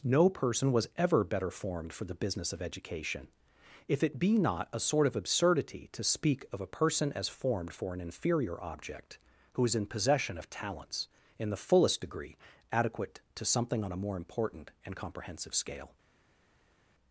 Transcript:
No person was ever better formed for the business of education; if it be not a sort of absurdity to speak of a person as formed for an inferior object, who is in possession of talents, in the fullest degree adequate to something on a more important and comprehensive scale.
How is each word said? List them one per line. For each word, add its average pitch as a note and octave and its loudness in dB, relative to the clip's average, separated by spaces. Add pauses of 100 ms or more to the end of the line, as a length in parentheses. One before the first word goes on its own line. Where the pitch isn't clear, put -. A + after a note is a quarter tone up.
No C#3+ 6
person C3+ 2
was A#2 2
ever E3+ 4
better F#2 -2
formed E2 -6
for - -6
the F2 -8
business F2+ -4
of E2+ -8
education; E2 -6 (600)
if D3 2
it C#3 -2
be G#3 4
not G2 2
a A#2 -4
sort D3+ 4
of B2+ 2
absurdity B2 2
to A2+ -8
speak - 0
of G2 -6
a F#2 -8
person D#3 2
as - -4
formed F#2 -2
for F#2 -4
an F2+ -6
inferior F2+ -2
object, - -10 (380)
who B2 4
is A2 2
in G#2 2
possession A2 2
of - -12
talents, - -8 (280)
in G#2+ -2
the G2 -2
fullest E3+ 6
degree D#2 -10 (340)
adequate A2+ 0 (160)
to - -8
something A#2+ 0
on F#2 -4
a F2+ -4
more G2+ -2
important E2+ -4 (160)
and F#2+ -8
comprehensive - -10
scale. - -6 (1200)